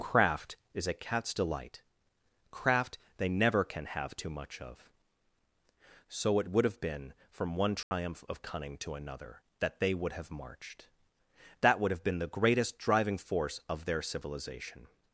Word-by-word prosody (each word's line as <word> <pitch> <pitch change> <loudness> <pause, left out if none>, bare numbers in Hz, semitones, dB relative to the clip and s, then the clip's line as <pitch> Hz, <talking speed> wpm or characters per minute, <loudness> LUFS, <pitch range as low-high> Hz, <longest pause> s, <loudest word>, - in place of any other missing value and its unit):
Craft - - +4 0.2
is - - -2
a - - 0
cat's 115 0 -2
delight: 75 -7 -3 0.7
craft 125 -1 +2 0.2
they 95 - +1
never 100 +1 +5
can - - -7
have - - -5
too - - -6
much 70 -3 -9
of. 60 -2 -15 1.2
So 105 -1 +2
it 100 - -4
would 115 +6 +4
have 120 0 +1
been 70 -4 -5 0.2
from 85 - -4
one 100 +3 +2
triumph 90 -4 -4
of - - -8
cunning 70 -1 -8
to 80 - -6
another 70 -2 -11 0.2
that - - -1
they 95 0 +3
would 90 -1 -3
have 80 -3 -9
marched. 75 -3 -12 0.7
That - - +8
would 100 -2 +3
have 90 -3 -3
been 95 -3 0
the 85 - -2
greatest 120 +5 +3
driving 105 -2 +3
force - - -2
of 80 0 -4
their 80 -2 0
civilization. 70 -4 -7
90 Hz, 165 wpm, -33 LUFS, 75-105 Hz, 1.2 s, That